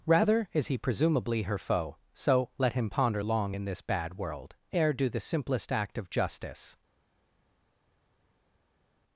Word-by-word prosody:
Rather 215 +5 +5
is 155 -5 +1
he 135 - 0
presumably 125 -3 +1
her 100 0 -2
foe: 80 -6 -2 0.2
So, 130 -2 +3
let 130 -3 +2
him 120 -4 -1
ponder 120 -5 +1
long 105 -2 0
in 100 0 -5
this 95 -1 -4
bad 90 -3 -3
world 80 -9 -7 0.2
Ere 155 -3 +3
do 135 -1 +1
the - - -3
simplest 135 - 0
act 105 -1 -1
of 100 -7 -6
justice. - - -2
120 Hz, 145 wpm, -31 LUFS, 100-140 Hz, 0.2 s, Rather